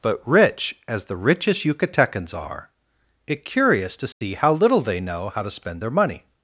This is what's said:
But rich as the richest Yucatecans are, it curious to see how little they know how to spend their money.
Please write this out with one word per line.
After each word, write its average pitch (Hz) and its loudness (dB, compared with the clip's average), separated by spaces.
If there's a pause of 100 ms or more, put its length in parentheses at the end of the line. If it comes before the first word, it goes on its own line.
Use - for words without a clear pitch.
But 110 -2
rich 170 4 (120)
as 110 -6
the 101 -8
richest 170 0
Yucatecans 143 0
are, 78 -10 (560)
it 147 -6
curious 151 2
to 131 -4
see 101 -6
how 156 4
little 208 4
they 104 -2
know 90 -4
how 104 -4
to 101 -6
spend 85 -8
their 110 -4
money. 151 0 (200)